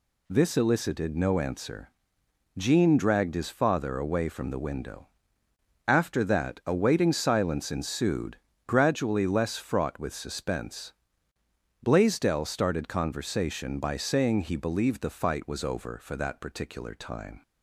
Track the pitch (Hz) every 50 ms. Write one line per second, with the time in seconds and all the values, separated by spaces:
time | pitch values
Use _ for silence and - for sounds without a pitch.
0 | _ _ _ _ _ _ 92 123 170 170 - 139 117 113 117 110 - - - -
1 | 80 82 76 82 92 95 95 87 71 67 64 - - - 55 52 50 _ _ _
2 | _ _ _ _ _ _ _ _ _ _ _ 98 92 117 151 170 175 170 156 120
3 | 82 110 107 101 98 87 78 85 78 - - - 131 113 95 82 71 67 64 65
4 | 71 76 82 87 82 78 - - - 73 65 65 73 73 71 65 62 - 50 -
5 | - _ _ _ _ _ _ _ _ _ _ _ _ _ _ _ _ - 127 156
6 | 170 - - 131 107 92 107 85 67 64 - - _ 85 90 90 95 120 151 170
7 | 175 170 151 - - 139 117 110 98 85 76 73 - - 73 67 67 - - -
8 | 123 101 73 58 58 - - _ _ _ _ _ _ - 117 127 139 156 156 -
9 | 143 110 107 104 98 90 95 110 113 - - - - - - 101 80 69 - -
10 | 78 - - - - 69 - - _ - 92 69 58 58 - - - - _ _
11 | _ _ _ _ _ _ _ _ _ _ _ _ _ _ _ _ - 120 139 180
12 | 220 226 - - - 104 80 73 78 - - - 107 92 85 82 73 - - 95
13 | 82 80 - 73 69 - - 110 90 76 - - - 65 69 69 69 73 71 71
14 | - - - 139 135 120 113 107 87 - 87 73 76 82 82 95 113 131 113 -
15 | - 82 - - - 87 78 71 - - 73 67 76 67 64 58 - 60 57 57
16 | - - 73 69 71 69 67 _ - 71 _ - 76 - - 60 62 57 55 _
17 | - - 60 55 52 50 52 50 _ _ _ _